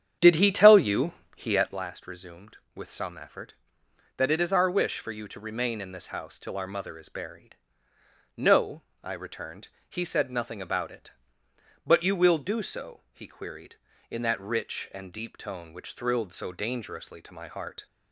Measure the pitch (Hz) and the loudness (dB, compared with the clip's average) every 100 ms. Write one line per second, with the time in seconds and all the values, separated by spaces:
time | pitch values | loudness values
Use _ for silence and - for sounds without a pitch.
0 | _ _ 175 156 202 190 208 208 113 101 | _ _ 8 8 2 10 12 12 8 2
1 | 165 - _ - 117 95 92 95 90 - | 0 -4 _ -10 0 2 2 -2 -8 -10
2 | - 90 92 85 104 - _ - 95 - | -14 -14 -14 -16 -18 -20 _ -12 -10 -6
3 | 95 85 78 - 110 _ _ _ _ _ | -8 -8 -14 -14 -16 _ _ _ _ _
4 | _ - 131 156 170 185 185 190 113 - | _ -2 0 2 2 2 2 2 0 -4
5 | - 107 104 107 107 113 123 110 95 92 | -8 -8 -10 -10 -8 -4 -4 -4 -8 -10
6 | - 92 80 - - 98 95 98 87 80 | -8 -10 -10 -12 -8 -6 -6 -6 -8 -14
7 | 80 95 82 85 82 - _ _ _ _ | -12 -10 -12 -14 -20 -20 _ _ _ _
8 | _ _ _ - 147 170 87 156 _ _ | _ _ _ -2 4 4 2 -10 _ _
9 | 92 92 90 - 82 87 - _ _ - | -10 -8 -10 -10 -12 -12 -18 _ _ -6
10 | 170 160 135 123 117 110 92 95 85 98 | -2 0 0 -2 -4 -8 -2 -2 -4 -12
11 | - _ _ _ _ _ _ _ 135 165 | -20 _ _ _ _ _ _ _ 2 4
12 | 170 196 180 160 131 226 - - 82 - | 4 4 4 4 0 -4 -4 -6 -10 -14
13 | _ _ 104 - 92 80 82 - _ _ | _ _ -16 -10 -12 -10 -16 -20 _ _
14 | _ 117 117 113 98 113 - - - 98 | _ -2 -2 -2 -2 -4 -4 -10 -10 -12
15 | 95 107 113 - 107 92 82 85 - - | -10 -12 -12 -10 -10 -10 -10 -12 -12 -6
16 | 123 123 98 - 98 92 107 123 104 82 | -2 -2 -2 -6 -8 -6 -4 -4 -8 -12
17 | - 85 - 85 82 98 85 - - _ | -12 -16 -16 -14 -12 -10 -10 -12 -20 _
18 | _ | _